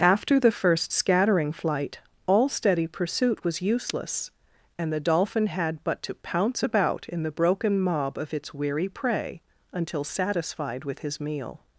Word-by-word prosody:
After 200 +10 +6
the 240 -3 +7
first 170 -6 +2
scattering 185 -5 +4
flight 150 -4 -3 0.3
all 220 +9 +5
steady 180 -10 +2
pursuit 180 +5 -1
was 170 0 -1
useless, 225 +6 -1 0.5
and 165 -2 -2
the 155 - -1
dolphin 185 +8 +2
had 165 -6 -3
but - - -2
to - - -5
pounce 205 +9 -1
about 215 -3 +1
in 170 -2 -4
the 155 - -2
broken 195 +6 +2
mob 155 -7 0
of 155 0 -6
its 150 - -5
weary 145 +5 -2
prey 215 -5 -3 0.3
until 165 -4 -3
satisfied 160 -7 -3
with 140 -2 -6
his 150 0 -5
meal. 145 -4 -6
170 Hz, 160 wpm, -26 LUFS, 155-195 Hz, 0.5 s, the